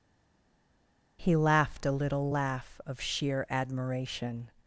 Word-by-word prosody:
He 175 -4 +5
laughed 155 -2 +4
a 140 - +2
little 140 0 0
laugh 135 -3 -2
of 135 -1 -9
sheer 135 -2 -1
admiration. 130 -2 -4
135 Hz, 105 wpm, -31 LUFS, 130-145 Hz, -, He